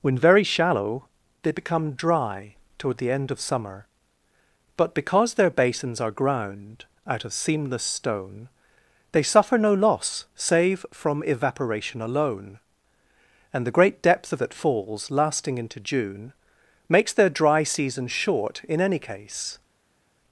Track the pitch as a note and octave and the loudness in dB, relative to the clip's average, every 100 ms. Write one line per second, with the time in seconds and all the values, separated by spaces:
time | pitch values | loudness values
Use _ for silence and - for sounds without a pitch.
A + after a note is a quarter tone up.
0 | C#3+ B2+ D#3+ G3 F#3+ - E3+ B2+ G2+ B2+ | 0 4 8 6 4 0 2 2 0 -6
1 | _ _ _ _ D#3+ D#3 - E3 D#3 C3 | _ _ _ _ -4 -4 -4 -2 -2 -4
2 | E3 E3 A2+ G2 G#2 _ _ - C#3 A#2 | 0 0 0 -6 -14 _ _ -8 -6 -4
3 | A#2+ C3+ C3+ C3 - C3 G#2 F#2+ - _ | -2 -2 -4 -6 -4 -4 -4 -14 -18 _
4 | _ _ _ _ _ _ _ - D#3+ - | _ _ _ _ _ _ _ -2 0 0
5 | - G3 A#3 - F#3 - B2 - C3 A2+ | 2 2 2 2 2 4 2 0 -8 -4
6 | A2+ - C3+ C3 G2+ G2+ G2+ A2+ - _ | -6 0 0 0 -6 -10 -18 -20 -20 _
7 | - A#2 A2 - - D3+ C#3 B2 - - | -8 -8 -6 -6 -2 -2 -2 -4 -6 -4
8 | C3+ G#2 F#2+ G2 A#2+ _ _ _ _ _ | -4 -4 -8 -16 -18 _ _ _ _ _
9 | _ D#3+ C#3+ G#3+ G3+ A#3+ G#3+ G3 G#3+ C3+ | _ 0 4 4 4 2 4 4 4 2
10 | - - - - - E3+ F3+ F#3+ - - | -2 -8 -14 -8 2 4 4 0 -8 -6
11 | D#3 D3 D3+ B2 C3+ - B2+ G#2+ - A#2 | -2 -2 -2 0 -2 -2 -4 -4 -6 -8
12 | A2+ C3+ D3+ G2 G2 G2+ _ _ _ _ | -4 -2 -2 -4 -10 -20 _ _ _ _
13 | _ _ _ _ _ C3+ A#2+ C#3 G3 - | _ _ _ _ _ -4 0 4 4 4
14 | F3 - - - A#2+ - D#3+ A#2 G2 G#2 | 2 2 0 -4 -4 -2 0 0 -4 -10
15 | - C3+ D3+ - - B2 A2+ B2 G2+ C#3 | -4 0 0 -2 -6 -6 -8 -12 -4 -4
16 | G#2 G2 A2+ _ _ _ _ _ _ E3+ | -4 -8 -16 _ _ _ _ _ _ 4
17 | A3+ - G3 C#3+ D3+ D#3 D3+ - C#3 B2+ | 4 4 4 6 4 4 2 -2 -2 -4
18 | B2 - - C#3+ G#2 - - D#3+ F#3+ E3+ | -6 -2 0 0 -2 -8 -4 0 0 -2
19 | - G2+ G2+ - - - _ _ _ _ | -6 -14 -12 -12 -12 -12 _ _ _ _
20 | _ _ _ | _ _ _